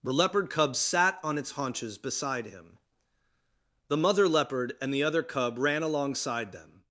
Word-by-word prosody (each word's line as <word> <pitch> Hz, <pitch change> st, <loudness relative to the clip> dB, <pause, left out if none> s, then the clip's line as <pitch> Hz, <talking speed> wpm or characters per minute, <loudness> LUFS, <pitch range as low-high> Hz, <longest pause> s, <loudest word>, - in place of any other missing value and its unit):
The 130 Hz, -, -3 dB
leopard 185 Hz, +5 st, +2 dB
cub 150 Hz, -5 st, +1 dB
sat 175 Hz, +5 st, +4 dB
on 155 Hz, -1 st, -2 dB
its 145 Hz, 0 st, -5 dB
haunches 120 Hz, -7 st, -6 dB
beside 135 Hz, -3 st, -3 dB
him. 90 Hz, -5 st, -21 dB, 1.1 s
The 145 Hz, -, 0 dB
mother 195 Hz, +4 st, +4 dB
leopard 140 Hz, -6 st, 0 dB
and 135 Hz, 0 st, -3 dB
the 140 Hz, +1 st, +1 dB
other 160 Hz, +2 st, +2 dB
cub 125 Hz, -5 st, -3 dB
ran 145 Hz, +3 st, +1 dB
alongside 140 Hz, -8 st, -2 dB
them. -, -, -20 dB
140 Hz, 165 wpm, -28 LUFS, 125-155 Hz, 1.1 s, sat